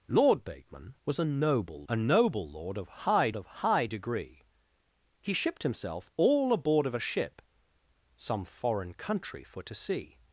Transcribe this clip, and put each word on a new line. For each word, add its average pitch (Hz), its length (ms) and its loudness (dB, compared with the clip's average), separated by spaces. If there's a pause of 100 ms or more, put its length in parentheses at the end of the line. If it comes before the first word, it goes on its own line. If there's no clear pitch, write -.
LORD 208 360 4
BATEMAN 71 520 -12 (100)
was 143 140 -2
a 165 60 2
noble 135 640 0
A 117 80 0
noble 123 500 2
lord 80 300 -8
of - 300 -8
high 185 280 4
of - 280 -10
high 190 220 2
degree; 104 580 -6 (800)
He 202 120 -4
shipped - 300 -4
himself 95 540 -4
all 262 340 4
aboard 151 340 2
of 120 100 -2
a 117 100 -4
ship, - 360 -4 (760)
Some 104 260 -4
foreign 95 500 -4
country - 520 -6
for - 180 -12
to - 100 -10
see. 107 460 -6 (140)